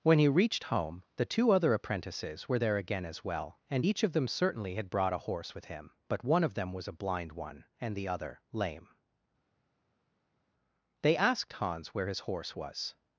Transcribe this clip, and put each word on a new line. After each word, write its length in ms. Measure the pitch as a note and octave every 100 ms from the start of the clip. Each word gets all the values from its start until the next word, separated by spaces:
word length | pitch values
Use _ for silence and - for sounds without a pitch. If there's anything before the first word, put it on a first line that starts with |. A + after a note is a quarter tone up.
When 140 | D#3+ D#3+
he 100 | D3
reached 380 | C#3+ A3 -
home, 380 | - A2 D#2 F2 - -
the 100 | A#2+
two 240 | - B3
other 240 | F#3+ D#3+
apprentices 760 | G#2+ - G2 F#2 - D#2+ D#2 -
were 80 |
there 220 | B2 A#2 G#2
again 280 | F2+ G2
as 200 | F2 E2
well, 340 | F#2+ E2 D2+ - _
and 160 | C3+
each 200 | E3+ G#3
of 100 | G3
them 160 | D3+ B2+
certainly 460 | - F#3 A2+ G2
had 160 | F#2+ G2
brought 240 | G2 F#2+
a 100 | F2
horse 320 | - F2+ -
with 100 | -
him, 260 | - D#2 D2+ _ _
but 140 | G#2+
one 200 | B2 E3+
of 120 | D#3+
them 180 | G2+ F#2
was 160 | F#2 F#2+
a 120 | F2
blind 300 | G2 F2+ E2+
one, 320 | D#2+ D2+ D2 - _
and 160 | A#2+
the 120 | G2+ F#2+
other 340 | F2 D#2 - _
lame. 380 | A2 F#2+ D#2 E2 _ _ _ _ _ _ _ _ _ _ _ _ _ _ _ _ _ _ _ _ _
They 140 | D3 E3
asked 360 | G#3 B3+ -
Hans 420 | - G2 E2+ D#2+
where 140 | G#2 F#2+
his 120 | F#2+
horse 360 | - F2+ - -
was. 400 | D2 - - - _